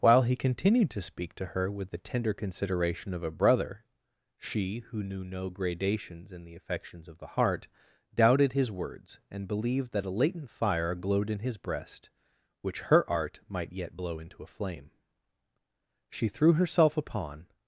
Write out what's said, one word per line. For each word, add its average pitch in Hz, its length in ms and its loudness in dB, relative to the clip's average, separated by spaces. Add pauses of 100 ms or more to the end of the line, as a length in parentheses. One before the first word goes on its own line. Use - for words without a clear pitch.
While 120 220 8
he 123 120 2
continued 185 560 2
to 101 100 -4
speak - 340 -8
to 92 180 -4
her 92 160 0
with 101 220 -6
the - 80 -8
tender 117 340 -2
consideration 92 800 -2
of 87 80 -4
a 82 80 -4
brother, 98 560 2 (500)
she, 101 440 -4
who 110 240 -6
knew 95 200 -6
no 92 280 -6
gradations 90 840 -4
in 87 100 -14
the 85 120 -16
affections 85 520 -8
of 82 120 -16
the - 180 -10
heart, 107 300 0 (440)
doubted 127 420 6
his 131 200 0
words, 78 480 -8 (100)
and 98 200 -8
believed 120 420 -2
that 95 160 -2
a 95 60 -4
latent 147 400 -2
fire 87 440 0
glowed 101 340 0
in 104 100 -2
his 113 180 -4
breast - 540 -6 (520)
which - 180 -4
her - 280 4
art 82 380 -2
might 87 240 -4
yet 87 280 -8
blow 87 220 -4
into 80 240 -12
a 78 40 -10
flame. 87 440 -8 (1200)
She - 180 -2
threw 160 260 4
herself 165 420 4
upon 85 520 -6 (200)